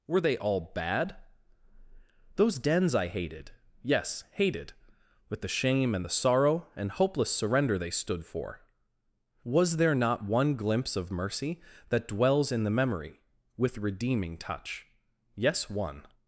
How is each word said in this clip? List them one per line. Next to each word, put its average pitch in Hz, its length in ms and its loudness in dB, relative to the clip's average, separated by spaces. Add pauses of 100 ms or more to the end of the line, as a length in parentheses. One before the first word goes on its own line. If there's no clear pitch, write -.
Were 175 140 2
they 151 160 2
all 101 220 2
bad, 92 560 -2 (1200)
those 202 200 4
dens 156 380 2
I 92 120 2
hated, 82 440 -6 (320)
yes, 123 480 0
hated, 143 420 -2 (560)
with 104 120 -6
the 98 60 -6
shame 131 460 0
and 90 140 -2
the 85 40 -8
sorrow 143 680 2
and 101 140 -4
hopeless 190 440 0
surrender 113 440 2
they 87 120 -6
stood 85 340 -4
for? - 400 -10 (800)
Was 165 340 2
there 160 180 4
not 120 300 2
one 131 300 2
glimpse 110 400 0
of 92 160 -2
mercy 98 500 -4 (280)
that 117 180 0
dwells 131 460 2
in 113 100 0
the 104 80 2
memory 104 500 -2 (360)
with 123 220 0
redeeming 101 580 -2
touch? - 500 -10 (480)
Yes, 123 340 0
one. 87 400 -6 (180)